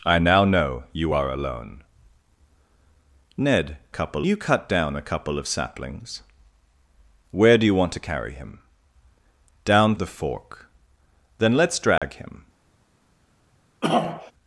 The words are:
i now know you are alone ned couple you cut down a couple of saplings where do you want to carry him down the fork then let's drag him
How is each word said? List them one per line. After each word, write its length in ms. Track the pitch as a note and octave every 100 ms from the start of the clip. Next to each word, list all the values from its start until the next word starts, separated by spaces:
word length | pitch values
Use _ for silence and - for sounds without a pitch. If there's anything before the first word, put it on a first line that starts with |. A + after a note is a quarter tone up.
i 120 | E2+ E2+
now 280 | E2+ F#2+
know 360 | G2 F#2 C#2+ B1 -
you 220 | D#2 D#2+
are 180 | D2 C2+
alone 500 | C2+ C2+ A#1 A1 - _ _ _ _ _ _ _ _ _ _ _ _ _ _ _ -
ned 400 | C#3 A2 D2 D2 _
couple 340 | - D#2+ D2
you 120 | E3+ G#3
cut 320 | - C#3 -
down 280 | F#2 D2+ C#2+
a 60 |
couple 340 | - E2 - D2
of 120 | C2+
saplings 760 | - B1+ - C2 C#2+ A#2 - _ _ _ _ _ _ _ _ _ _ _
where 260 | F#2 A2+ A#2
do 80 | A2
you 80 |
want 180 | F#2+ F2
to 140 | E2+ -
carry 260 | D2 A1+
him 260 | C2 G#1+ - _ _ _ _ _ _ _ _ _ _
down 320 | - G#2 G#2+
the 120 | G#2+ F2
fork 640 | - D#2 A1+ _ - - _ _ _ _ _ _ _
then 160 | A2+
let's 260 | B2+ F3+ -
drag 360 | A#2 E2 C#2+
him 280 | - - - _ _ _ _ _ _ _ _ _ _ _ _ _ _ - A#3+ E3+ - - _